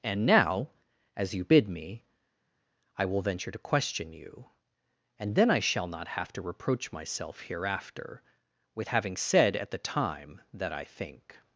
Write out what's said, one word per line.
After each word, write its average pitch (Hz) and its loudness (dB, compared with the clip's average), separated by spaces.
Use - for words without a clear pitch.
And 104 0
now, 120 4
as 95 -2
you 90 -2
bid 139 8
me, 87 -8
I 101 2
will 95 0
venture 92 -2
to - -12
question - -2
you, 80 -16
and 104 -2
then 233 6
I 139 4
shall 90 -2
not 82 -8
have - -6
to 98 -6
reproach 92 -2
myself 78 -8
hereafter - -6
with 110 -6
having 107 0
said 113 4
at - -6
the 95 -6
time 76 -4
that 90 -4
I 73 -6
think. - -12